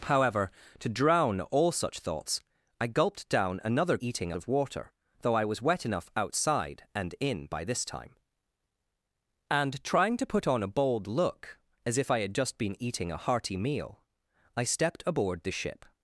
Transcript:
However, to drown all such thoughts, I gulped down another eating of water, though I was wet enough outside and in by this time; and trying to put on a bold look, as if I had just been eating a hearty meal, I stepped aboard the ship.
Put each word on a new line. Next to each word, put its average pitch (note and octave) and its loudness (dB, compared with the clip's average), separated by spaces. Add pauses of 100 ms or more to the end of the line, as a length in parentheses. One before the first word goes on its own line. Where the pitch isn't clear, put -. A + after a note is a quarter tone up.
However, A#2+ 4 (280)
to C3 -4
drown B2+ 2
all D#3 2
such - -4
thoughts, - -4 (380)
I A#2+ 0
gulped D3+ 0
down F#2+ 2
another C3 2
eating G#2 -4
of F2 -6
water, C3+ -2 (300)
though A#2 2
I A2 4
was G#2+ -4
wet E3 0
enough G2+ -2
outside G2+ -2 (100)
and F2+ -2
in G#2 -2
by D#2 -6
this A#2+ -4
time; - -12 (1300)
and C#3 0
trying G#3 4
to C4 -2
put - 0
on A#2+ 2
a G2 -4
bold B2 2
look, C3+ -2 (260)
as A#2+ 0
if C3+ 0
I A#2+ 2
had G2 -2
just C3 -2
been G2+ -2
eating F#2+ -4
a D#2+ -4
hearty A#2 -2
meal, G2+ -4 (520)
I B2 -2
stepped - -2
aboard G2+ 0
the F#2+ -2
ship. - -8 (180)